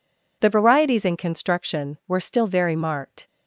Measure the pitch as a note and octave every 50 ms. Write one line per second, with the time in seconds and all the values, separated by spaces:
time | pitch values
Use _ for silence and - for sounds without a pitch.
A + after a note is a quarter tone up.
0 | _ _ _ _ _ _ _ _ - G#3 G#3 G#3+ G#3 A#3 B3+ D4 D#4 C#4 B3 G#3+
1 | - F#3 E3+ - - E3+ E3 - - - F3 F3 - - - D3+ C#3+ C#3+ D3 _
2 | _ - F#3 F#3 - - - A#3+ A3+ G3 F3+ F3+ F3+ E3+ D#3+ E3 D#3+ D#3+ D3+ C#3+
3 | C3+ _ _ - - _ _ _ _